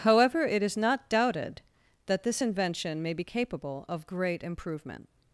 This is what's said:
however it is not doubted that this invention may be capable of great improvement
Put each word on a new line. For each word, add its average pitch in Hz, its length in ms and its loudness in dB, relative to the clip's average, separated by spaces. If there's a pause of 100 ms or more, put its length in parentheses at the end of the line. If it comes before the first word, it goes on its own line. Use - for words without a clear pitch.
however 240 460 6
it 202 160 2
is 202 120 -2
not 226 340 0
doubted 220 520 0 (460)
that 190 160 0
this 240 180 0
invention 180 600 -2
may 165 100 -2
be 170 120 -4
capable 147 640 -6
of 160 200 -6
great 180 360 -2
improvement 160 680 -8 (240)